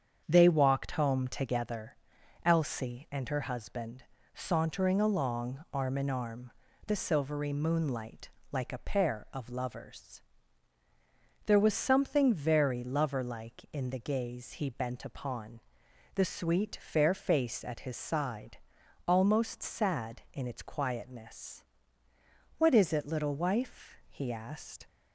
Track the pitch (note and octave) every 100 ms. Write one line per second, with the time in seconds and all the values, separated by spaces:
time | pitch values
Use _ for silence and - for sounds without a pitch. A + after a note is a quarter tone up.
0 | _ _ - F3 F3 D#3+ C#3 C3+ - -
1 | C#3+ C3 C3 - C3 B2 A#2+ A#2 A2 -
2 | _ _ - - - E3+ D3+ - B2+ B2
3 | - C#3+ B2 C#3+ B2+ B2 - A#2+ A#2 B2
4 | - _ _ - - E3 D#3+ - F#3 F#3+
5 | G#3+ G3 C3 A#2+ A#2+ C3+ - C#3 C3 C3+
6 | C#3 B2+ A#2+ A#2 B2+ - _ _ - G#3
7 | - D3 C3+ D3 D3 C#3+ D#3 E3 D#3 A#2+
8 | A2 - - - - C3+ B2+ C3 - G3+
9 | E3 G#2+ - C#3 A#2 B2 B2+ A#2 - -
10 | - - _ _ _ _ _ _ _ _
11 | _ _ _ _ - G#3 G#3 - - C4+
12 | C#4 C#4+ C4+ F3+ D3 D#3 C#3+ B2 B2 C#3+
13 | D3+ C3+ B2 A#2 A2+ - - D3 B2+ B2
14 | - C3+ A#2+ B2 - - C#3 - B2 B2
15 | A#2+ - C#3 A#2+ G#2+ A#2 _ _ _ _
16 | _ - F#3 - E3 F3 G#3 - - -
17 | D3+ F#3+ - D3+ A#2+ - A#2+ A#2+ C3+ A#2+
18 | - D#3 C3+ A2 A#2 - - _ _ _
19 | - F3+ G3 G#3+ A3+ - - - G3+ D3+
20 | A2+ A#2 - - B2 - - - C3 A#2+
21 | A2 B2 A2 - - - _ _ _ _
22 | _ _ _ _ _ - D#4+ B3+ F#3 D#3
23 | C#3+ D#3 D3 C#3+ F3+ G#3+ C4 - - -
24 | - - C3 A2+ A2+ D3+ - - - _
25 | _